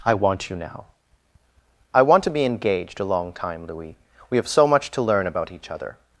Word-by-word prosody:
"I 115 0 +3
want 95 -2 -1
you 95 - -9
now." 85 -3 -13 1.1
"I 130 - +7
want 165 +8 +6
to - - -2
be 150 -2 -1
engaged 110 -9 -3
a 100 - -3
long 90 -2 -3
time, 85 -3 -9
Louis. 80 0 -14 0.3
We 125 - +1
have 115 - 0
so 150 - +5
much 145 0 +2
to 130 - -3
learn 105 -5 +1
about 90 - -5
each - - -17
other." - - -11
100 Hz, 215 wpm, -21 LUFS, 90-130 Hz, 1.1 s, I